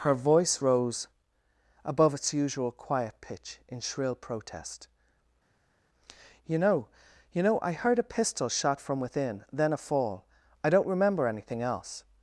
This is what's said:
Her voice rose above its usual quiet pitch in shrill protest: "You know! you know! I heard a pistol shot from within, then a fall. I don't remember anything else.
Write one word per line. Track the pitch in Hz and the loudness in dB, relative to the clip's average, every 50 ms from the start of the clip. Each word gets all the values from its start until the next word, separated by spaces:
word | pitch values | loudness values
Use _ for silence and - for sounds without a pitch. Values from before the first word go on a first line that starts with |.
Her | - 151 139 | 4 2 2
voice | 123 123 147 156 170 180 - - - | 4 6 6 6 6 6 4 0 2
rose | 139 131 127 123 123 120 113 - - _ _ _ _ _ _ _ _ _ _ _ _ _ _ _ _ | 4 4 4 4 4 0 -4 -6 -10 _ _ _ _ _ _ _ _ _ _ _ _ _ _ _ _
above | 151 143 147 160 151 139 | -4 4 4 4 4 4
its | 139 - - | 0 -4 -2
usual | - 147 143 139 - 139 127 120 | 0 0 0 0 -2 -2 -4 -4
quiet | - - - - 143 131 120 107 - _ | -4 -8 -6 -4 -2 -2 -2 -4 -8 _
pitch | - - 117 - _ - - _ _ | -14 -14 -14 -14 _ -18 -20 _ _
in | - 131 120 | -14 -12 -10
shrill | - - - - 135 131 123 | -10 -8 -6 -4 -4 -4 -4
protest: | _ - - 120 110 - - - 82 78 - - - - _ _ _ _ _ _ _ _ _ _ _ _ _ _ _ _ _ _ _ _ _ _ _ _ - - - - - - _ _ | _ -8 -8 -8 -8 -8 -12 -14 -14 -12 -14 -16 -16 -20 _ _ _ _ _ _ _ _ _ _ _ _ _ _ _ _ _ _ _ _ _ _ _ _ -20 -20 -20 -20 -20 -20 _ _
"You | - 160 | -4 -2
know! | 160 180 208 196 147 110 _ _ _ - - - - _ _ _ | 0 2 2 2 0 -2 _ _ _ -20 -20 -20 -20 _ _ _
you | 170 | 0
know! | 180 214 220 - | 0 2 0 0
I | - 180 165 | -2 -4 -6
heard | - - 240 247 233 | -2 0 2 2 2
a | 233 | 0
pistol | - - - 226 - - - 135 | -2 -2 -2 -2 -2 -2 -4 -4
shot | 117 - - - 143 139 - | -2 -2 -2 0 -2 -2 -2
from | - - 139 135 | -4 -6 -4 -4
within, | 127 123 - 147 139 123 104 98 - _ | -4 -4 -4 -4 -2 -2 -4 -8 -12 _
then | - 139 151 156 | -2 0 0 0
a | 156 | 0
fall. | 139 - - 147 139 127 107 98 92 _ _ _ _ _ _ _ _ | -4 -4 -2 0 0 0 0 -4 -8 _ _ _ _ _ _ _ _
I | - 151 | 0 4
don't | 165 196 - | 4 4 4
remember | 180 190 180 196 202 202 170 135 | 2 0 2 2 2 2 2 0
anything | 117 110 104 - - 123 117 | 0 -2 -4 -8 -8 -6 -4
else. | 120 127 113 92 - - - - _ _ _ _ | -2 -4 -4 -4 -8 -12 -16 -16 _ _ _ _